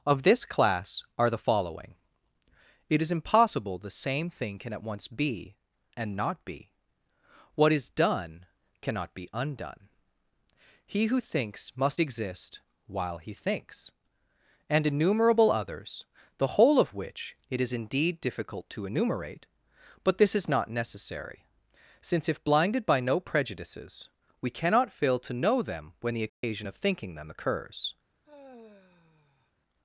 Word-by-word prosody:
Of 145 -2 +3
this - - +7
class 90 +3 +2
are 120 0 +4
the 115 - -2
following: 90 -7 -1 1.0
It 155 +1 +4
is 160 - -1
impossible 175 - +3
the 100 +1 -11
same 145 - 0
thing 105 -11 -6
can 110 +3 -9
at 105 - -8
once 105 -3 -6
be 115 -7 -4 0.4
and 110 -4 -5
not 105 - -3
be; - - -13 0.8
what 155 +1 +6
is 150 -5 0
done 85 +1 0 0.3
cannot - - -4
be 90 -1 -12
undone; 120 -4 -7 1.0
he 210 +2 +1
who 255 +4 +2
thinks 125 - -2
must 140 +5 +2
exist 110 - -2 0.3
while 90 -2 -5
he 85 - -12
thinks; - - -5 0.8
and 155 0 +3
innumerable 220 +10 +5
others, - - -4 0.3
the - - 0
whole 295 0 +8
of - - +4
which - - -9
it 125 0 -2
is 125 0 0
indeed 140 +9 -1
difficult 125 - -6
to - - -7
enumerate, - - -3 0.6
but 190 -1 +3
this 210 -2 +7
is 205 -3 +1
not 140 -6 +1
necessary, 115 -3 -2 0.6
since, 170 -1 +1
if 155 - -2
blinded 175 +11 +3
by 130 - +5
no 130 +7 +2
prejudices, 150 -7 -4 0.3
we 125 - -3
cannot 190 - +3
fail 130 -3 +1
to 125 - -9
know 210 - +2
them 80 - -8
when 120 0 -2
the 115 -1 -2
occasion 110 -1 -6
of 100 - -9
thinking 185 - -2
them 75 0 -13
occurs. - - -4
130 Hz, 140 wpm, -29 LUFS, 105-170 Hz, 1.0 s, whole